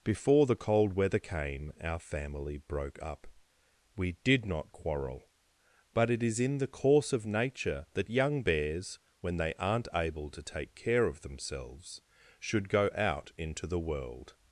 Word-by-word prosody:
Before 140 +8 +6
the 120 - +4
cold 105 -2 +3
weather 95 0 +3
came 70 0 -6
our 80 0 -4
family 75 -2 -7
broke 70 -1 -7
up. - - -10 0.7
We 90 -2 -2
did 130 -3 +6
not 80 -6 -4
quarrel; 70 -5 -5 0.6
but 115 0 +4
it 120 -1 +2
is 115 0 +1
in 130 +3 +2
the 135 -1 0
course 140 +3 +5
of 115 -5 +1
nature 110 - -1
that - - -2
young 135 +4 +3
bears, 80 -1 0 0.2
when 85 -1 -3
they 80 -1 0
aren't 110 +6 0
able 80 -3 -2
to - - -13
take - - -8
care 120 +1 +3
of - - -4
themselves, 65 -1 -9 0.4
should 105 -3 -1
go 100 0 +4
out - - 0
into 80 -1 -6
the 90 - -2
world. 70 -7 -7
95 Hz, 160 wpm, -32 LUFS, 75-115 Hz, 0.7 s, Before